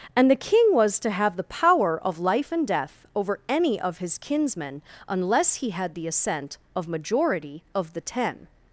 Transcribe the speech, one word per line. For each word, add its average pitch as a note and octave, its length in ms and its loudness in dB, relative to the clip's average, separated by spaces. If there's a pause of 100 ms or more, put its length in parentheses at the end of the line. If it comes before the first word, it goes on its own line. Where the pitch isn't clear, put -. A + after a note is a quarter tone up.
(140)
And B3+ 140 6
the C4+ 60 8
king A4 360 4
was A3 280 4
to A3+ 100 -2
have G3+ 260 0
the F3+ 80 -6
power B3+ 600 2
of E3+ 160 -2
life F#3+ 320 0
and E4 160 -2
death D#3 380 -4 (100)
over G3+ 320 -2
any D4+ 320 0
of F3+ 200 -4
his F3 180 -6
kinsmen F3 640 -4 (260)
unless G3 480 0
he B3+ 160 -4
had F3 220 -6
the E3 140 -8
assent D#3 500 -6 (180)
of F3+ 120 -4
majority E3 760 -2 (120)
of E3 180 -4
the E3+ 80 -6
ten. - 460 -6 (260)